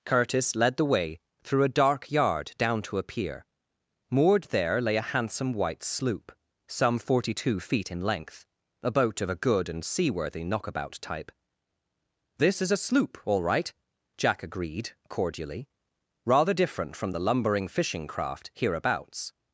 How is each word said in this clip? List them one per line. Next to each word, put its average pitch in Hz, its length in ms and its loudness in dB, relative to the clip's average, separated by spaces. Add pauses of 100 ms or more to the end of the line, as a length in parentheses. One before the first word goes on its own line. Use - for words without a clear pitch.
Curtis 123 500 2
led 120 220 2
the 156 80 2
way 90 340 0 (240)
through 139 200 2
a 139 160 2
dark 139 320 2
yard 101 460 2
down 113 260 0
to - 140 -4
a 95 60 -2
pier. 78 420 -6 (640)
Moored 165 360 4
there 95 360 0
lay 110 140 0
a 107 140 0
handsome 127 440 -2
white 90 300 -2
sloop, - 480 -4 (360)
some 120 320 2
forty 120 340 2
two 107 260 0
feet 101 320 -2
in 87 100 -4
length, 92 440 -4 (380)
a 123 80 0
boat 117 300 0
of 92 80 0
a 95 60 0
good 95 340 2
and 82 160 -6
seaworthy 85 580 -2
knockabout 82 580 -4
type. 80 300 -8 (1080)
"This 180 220 2
is 185 100 0
a 196 100 2
sloop, - 440 0
all 101 160 2
right," 92 320 0 (420)
Jack 113 260 2
agreed, 87 500 -6 (180)
cordially. 85 580 -4 (580)
"Rather 151 280 4
different 123 420 -2
from 98 160 -4
the 85 120 -2
lumbering 104 440 2
fishing 85 400 -2
craft 69 460 -6
hereabouts." 92 800 -4 (200)